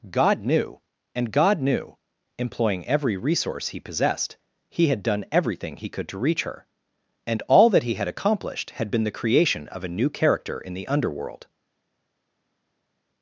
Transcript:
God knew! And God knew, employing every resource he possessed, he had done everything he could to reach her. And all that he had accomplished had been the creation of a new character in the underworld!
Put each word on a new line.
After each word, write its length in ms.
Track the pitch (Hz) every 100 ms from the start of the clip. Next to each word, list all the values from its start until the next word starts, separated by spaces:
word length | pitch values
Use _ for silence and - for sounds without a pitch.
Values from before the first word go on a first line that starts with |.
| 104
God 340 | 120 165 180
knew! 360 | 104 151 58 - _ _ _
And 180 | 123 120
God 300 | 117 175 190
knew, 340 | 135 120 107 - _ _ _ -
employing 480 | 123 - 113 92 87
every 300 | 147 139 95
resource 500 | 120 170 - 73 -
he 120 | 90
possessed, 560 | - 82 127 - - - _ _ _
he 200 | - 165
had 160 | 113
done 220 | 107 104 -
everything 460 | 170 147 90 85 71
he 120 | 107
could 180 | - 85
to 100 | 95
reach 240 | 135 170
her. 240 | - - _ _ _ _ _ _ -
And 160 | 113 -
all 220 | 139 233
that 140 | 190
he 100 | 120
had 140 | 98 90
accomplished 640 | - 202 214 85 - -
had 180 | - 110
been 140 | 113
the 80 | 107
creation 560 | - 117 131 175 90 73
of 160 | 90
a 120 | 90
new 140 | 87 135
character 500 | - 151 101 - 65
in 140 | 90
the 140 | 90 -
underworld! 580 | 147 101 71 69 - - _ _ _ _ _ _ _ _ _ _ _ _ _ _ _ _ _